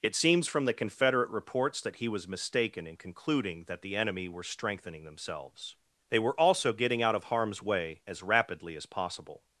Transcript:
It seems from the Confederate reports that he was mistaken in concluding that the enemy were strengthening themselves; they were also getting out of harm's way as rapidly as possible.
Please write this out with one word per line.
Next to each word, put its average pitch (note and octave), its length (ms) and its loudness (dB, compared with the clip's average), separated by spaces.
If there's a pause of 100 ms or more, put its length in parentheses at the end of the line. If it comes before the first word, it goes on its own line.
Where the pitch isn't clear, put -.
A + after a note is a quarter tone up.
It A#2 140 -2
seems E3+ 320 4
from C#3+ 180 0
the A#2+ 80 2
Confederate B2+ 560 2
reports B2+ 520 -2
that G2+ 160 -6
he A#2 100 -2
was G2+ 200 -2
mistaken F#2+ 600 -2
in D#2+ 100 -12
concluding F#2 680 -2
that F2+ 180 -10
the G2 120 -8
enemy G2 320 0
were F2 160 -8
strengthening F#2 600 -6
themselves; D2+ 720 -10 (340)
they A#2+ 80 2
were A2+ 220 2
also E3 340 6
getting A#2+ 300 2
out A2+ 100 4
of G#2 120 0
harm's A2+ 360 0
way F2 460 0
as F#2 160 -10
rapidly F2+ 520 2
as D2 120 -10
possible. F2 560 -6 (160)